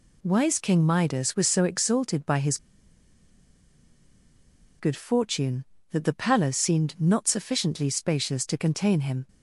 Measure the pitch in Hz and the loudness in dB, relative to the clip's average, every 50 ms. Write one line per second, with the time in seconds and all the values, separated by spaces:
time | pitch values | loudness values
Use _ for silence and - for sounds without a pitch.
0 | _ - _ _ - 175 185 220 277 320 302 - - - 185 170 160 160 165 180 | _ -20 _ _ -2 0 2 2 2 2 0 -2 0 2 4 4 4 4 4 2
1 | 175 151 139 131 131 - - 202 180 - - 190 180 185 185 - - - 226 254 | 2 0 0 -2 -4 -2 -2 0 0 2 2 2 2 2 0 -2 0 0 0 0
2 | 262 - - 147 - - 147 139 139 147 139 - - _ _ _ _ - - _ | 0 -2 -4 -4 -2 -2 -2 0 0 0 -2 -4 -8 _ _ _ _ -20 -20 _
3 | _ _ - _ - _ _ _ _ _ _ _ _ _ _ _ _ _ - _ | _ _ -20 _ -20 _ _ _ _ _ _ _ _ _ _ _ _ _ -20 _
4 | _ - - _ _ - _ - _ - _ _ - _ _ _ - 160 139 - | _ -20 -20 _ _ -20 _ -20 _ -20 _ _ -20 _ _ _ -2 -2 -2 -2
5 | - - 240 240 233 - - - 139 131 127 131 135 - - - _ _ - 156 | -4 -2 0 0 0 -2 -2 -2 -2 -2 -2 -4 -8 -10 -20 -20 _ _ -4 -2
6 | 156 165 151 - - 214 262 233 160 135 135 - - - 170 156 156 147 - - | 0 -2 -2 -2 0 2 2 4 2 2 0 -2 0 2 2 2 2 0 -2 0
7 | 156 170 208 - _ - - 214 - - 262 - - 160 147 - 147 139 - - | 2 2 2 2 _ -2 -4 -4 -4 -4 -4 -2 -2 -2 -2 -2 -4 -4 -4 -4
8 | - 180 160 143 - - 139 131 - - - - - 160 151 - 196 208 196 156 | -2 -2 -2 -2 -2 -4 -4 -6 -4 -6 -6 -2 -2 -2 -2 0 0 2 2 2
9 | 135 135 131 127 131 _ _ _ | 0 -2 -4 -6 -8 _ _ _